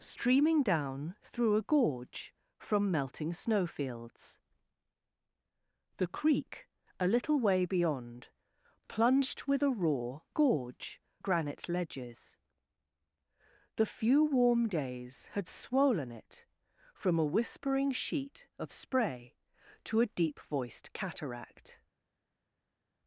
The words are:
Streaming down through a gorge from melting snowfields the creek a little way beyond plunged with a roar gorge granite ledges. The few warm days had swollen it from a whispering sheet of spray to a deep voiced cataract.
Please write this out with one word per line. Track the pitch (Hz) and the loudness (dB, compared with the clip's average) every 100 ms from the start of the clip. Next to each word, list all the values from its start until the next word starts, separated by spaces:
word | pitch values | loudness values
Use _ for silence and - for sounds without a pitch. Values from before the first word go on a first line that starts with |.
Streaming | - - 240 262 302 320 | -4 -2 4 4 6 4
down | 240 160 139 135 156 - | 4 2 0 -4 -8 -10
through | - - 233 208 | -12 0 2 2
a | |
gorge | 214 302 208 123 123 - - _ _ _ | 2 2 4 0 -8 -12 -14 _ _ _
from | - 208 202 | -2 0 2
melting | 160 135 - 160 | 0 -2 -4 -4
snowfields | 175 - 214 175 - 135 117 117 - - - _ _ _ _ _ _ _ _ _ _ _ _ _ _ _ - | -2 0 0 0 -2 -6 -6 -10 -12 -12 -14 _ _ _ _ _ _ _ _ _ _ _ _ _ _ _ -6
the | 175 | -4
creek | - 311 220 - - - _ _ _ | 0 2 2 -2 -18 -20 _ _ _
a | 180 | 0
little | 233 - 294 | 0 2 2
way | 220 185 180 | 2 2 2
beyond | 185 175 139 120 120 - _ _ _ _ _ - | 2 2 0 -6 -14 -18 _ _ _ _ _ -10
plunged | - 233 269 262 - | 2 4 4 2 -2
with | - 277 | -2 0
a | 285 | 0
roar | 233 165 135 120 139 _ | 2 2 2 -2 -8 _
gorge | - 294 160 123 - - - _ _ | 2 4 4 -2 -10 -14 -14 _ _
granite | - 175 147 - - | -2 0 0 -6 -4
ledges. | 175 170 139 123 117 - - _ _ _ _ _ _ _ _ _ _ _ _ _ - | -2 -2 -6 -10 -12 -16 -18 _ _ _ _ _ _ _ _ _ _ _ _ _ -2
The | |
few | 220 - 220 285 | -2 0 2 4
warm | 311 269 247 240 233 | 4 4 4 4 2
days | 165 135 127 123 - - | 0 -4 -6 -8 -10 -6
had | 202 175 | -6 -2
swollen | - - 262 277 196 123 | -2 0 2 4 2 -2
it | 117 _ - _ _ _ _ _ | -10 _ -18 _ _ _ _ _
from | - 190 170 | -2 2 2
a | 151 | 2
whispering | 170 233 - 277 269 277 | 2 0 -2 0 0 0
sheet | 247 - 151 143 - - - | -2 -2 -2 -4 -12 -18 -10
of | 156 | -4
spray | - - 262 208 123 123 _ _ _ - - | -4 0 0 0 -4 -12 _ _ _ -20 -12
to | - 220 | -2 2
a | 233 | 2
deep | - 160 - | 2 0 -2
voiced | - 143 120 - - | -4 -4 -2 -8 -12
cataract. | - 185 - 143 120 - - - - _ _ _ _ _ _ _ _ _ _ _ _ | -8 -8 -6 -8 -8 -12 -16 -18 -18 _ _ _ _ _ _ _ _ _ _ _ _